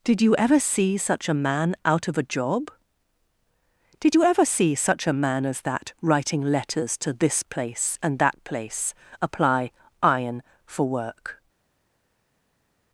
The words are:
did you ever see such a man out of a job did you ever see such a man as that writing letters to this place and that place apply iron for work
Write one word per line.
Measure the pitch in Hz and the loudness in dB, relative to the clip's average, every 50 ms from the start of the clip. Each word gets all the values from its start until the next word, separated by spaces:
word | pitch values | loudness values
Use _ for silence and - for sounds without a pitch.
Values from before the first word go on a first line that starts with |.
| _ | _
did | - 233 185 | 2 2 4
you | 220 220 220 | 4 4 4
ever | - 214 240 302 285 | 4 4 4 4 4
see | - - - - 190 190 196 | 4 2 0 0 0 0 0
such | 196 - - 180 - - - | -2 -2 -2 -2 -2 0 -2
a | 156 | 0
man | 143 143 139 139 147 160 170 185 _ _ | 0 0 0 0 0 0 -2 -2 _ _
out | 160 156 165 - | 2 2 2 0
of | - 147 | -2 -2
a | 160 135 | -4 -4
job | - - 139 123 127 175 240 302 - - _ _ _ _ _ _ _ _ _ _ _ _ _ _ _ _ _ _ _ _ _ _ _ _ _ | -2 -4 -4 -2 -2 -2 -2 -4 -8 -14 _ _ _ _ _ _ _ _ _ _ _ _ _ _ _ _ _ _ _ _ _ _ _ _ _
did | - 311 | 0 2
you | - 320 | 4 4
ever | 339 349 349 - 208 | 4 4 4 4 2
see | - - - 196 160 143 | 2 4 2 2 2 2
such | - - - 180 - - 165 | 0 0 0 0 0 0 -2
a | |
man | 139 139 143 135 131 135 135 | 0 0 0 0 0 -2 -2
as | 135 127 - | -2 -4 -4
that | _ 139 127 - - - - _ | _ -4 -4 -4 -6 -10 -14 _
writing | - 160 151 143 139 - 170 147 | 2 2 2 2 2 -2 -4 -2
letters | 139 143 143 139 - - - 156 123 117 - - | 0 0 0 -2 -2 -4 -4 -4 -4 -4 -6 -6
to | - 165 | -4 -6
this | 131 120 165 147 - - | -2 0 0 0 0 -2
place | - _ - 147 123 117 120 - - - - - | -6 _ -6 -6 -6 -6 -6 -6 -6 -6 -6 -4
and | - 160 139 127 | -4 -4 0 2
that | 143 139 - _ _ | 2 0 0 _ _
place | - 143 120 110 107 - - - - - _ - - - - | -8 -8 -8 -8 -8 -8 -8 -8 -8 -10 _ -20 -20 -8 -6
apply | - - - - 160 135 131 127 127 120 _ _ _ _ _ _ | -6 -6 -2 0 2 2 2 2 -2 -4 _ _ _ _ _ _
iron | - 165 135 127 123 120 120 123 - _ _ _ _ | 2 2 2 2 -2 -6 -8 -10 -12 _ _ _ _
for | - - - 147 131 | -12 -4 -2 -2 -2
work | 131 123 113 113 - _ _ - - _ _ _ _ _ _ _ _ _ _ _ _ _ _ _ _ _ _ _ _ _ _ _ _ _ _ _ _ _ _ _ | -2 -4 -6 -6 -10 _ _ -16 -16 _ _ _ _ _ _ _ _ _ _ _ _ _ _ _ _ _ _ _ _ _ _ _ _ _ _ _ _ _ _ _